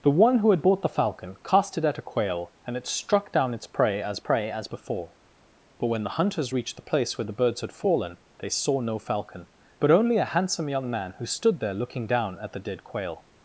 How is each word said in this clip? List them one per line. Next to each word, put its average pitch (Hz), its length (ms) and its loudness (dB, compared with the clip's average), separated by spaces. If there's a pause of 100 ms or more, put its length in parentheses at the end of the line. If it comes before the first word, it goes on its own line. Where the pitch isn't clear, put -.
The 147 80 6
one 226 280 6
who 214 100 4
had 175 140 4
bought 190 180 4
the - 80 -2
falcon 101 540 -2
cast - 340 2
it 156 80 0
at 147 140 0
a 120 40 -14
quail, 90 500 -2 (120)
and 123 100 -6
it 123 120 -8
struck - 440 0
down 131 220 2
its 113 140 -10
prey 104 340 2
as 98 180 -4
prey 113 320 0
as 107 160 -8
before, 98 500 -8 (640)
but 120 100 -2
when 110 160 0
the 98 120 -6
hunters 156 380 0
reached 127 240 -4
the - 80 -16
place 131 340 -2
where 113 80 -4
the 104 60 -6
birds 120 300 0
had 104 100 -8
fallen 104 460 -2 (200)
they 98 120 -6
saw 135 300 0
no 113 200 -2
falcon, 104 480 -6 (320)
but 147 100 2
only 226 280 6
a 139 160 -2
handsome 170 360 0
young 135 180 -2
man 98 300 -4
who 120 80 -6
stood 196 340 0
there 101 140 -2
looking 113 320 -4
down 104 340 0
at 104 120 -8
the 101 80 -8
dead 95 240 -8
quail. 90 420 -6 (200)